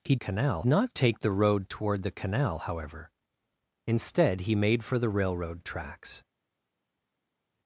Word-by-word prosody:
He 140 - +3
canal 115 +4 -1
not 155 - +3
take 120 -5 +4
the 110 - 0
road 100 -1 +2
toward 105 -3 -2
the - - -3
canal, 100 - -2
however. 80 -2 -8 0.8
Instead 115 - +3
he 110 +3 0
made 105 +2 +2
for 125 - 0
the 120 -1 0
railroad 90 -4 -2
tracks. - - -8
105 Hz, 135 wpm, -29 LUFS, 95-120 Hz, 0.8 s, take